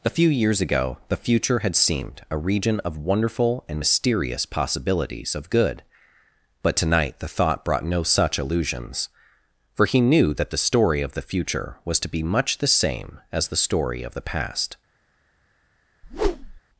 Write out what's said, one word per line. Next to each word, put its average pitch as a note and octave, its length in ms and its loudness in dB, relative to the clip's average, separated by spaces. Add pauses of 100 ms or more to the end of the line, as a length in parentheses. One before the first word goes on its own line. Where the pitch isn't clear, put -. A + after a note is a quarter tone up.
A A#2+ 60 0
few E3 200 4
years A2 320 2
ago C2 360 0 (120)
the F#2+ 80 0
future A#2 420 0
had F#2+ 160 -2
seemed B1 560 -2
a D#2 60 -2
region G2+ 420 0
of D#2+ 180 -6
wonderful A2+ 720 0
and D2+ 100 -2
mysterious D2+ 680 0
possibilities C#2+ 920 -2
of D2 160 -6
good, F#2 360 0 (800)
but E2 140 2
tonight D#2+ 440 2
the - 120 -6
thought D#2+ 320 0
brought C#2+ 200 0
no F2 180 0
such - 360 2
illusions, C#2 680 -4 (680)
for G#2+ 120 6
he B2+ 160 4
knew A#2+ 320 4
that - 160 -2
the D2+ 80 -4
story F2+ 420 2
of C#2+ 140 -4
the D#2 80 -4
future - 640 -4
was E2+ 140 -2
to D#2 100 -6
be D#2+ 120 -2
much G2+ 360 0
the C#3+ 80 -2
same D2 540 0 (120)
as E2+ 160 -2
the - 80 -6
story B1+ 460 -2
of A#1+ 140 -10
the C2 80 -6
past. - 540 -6 (2000)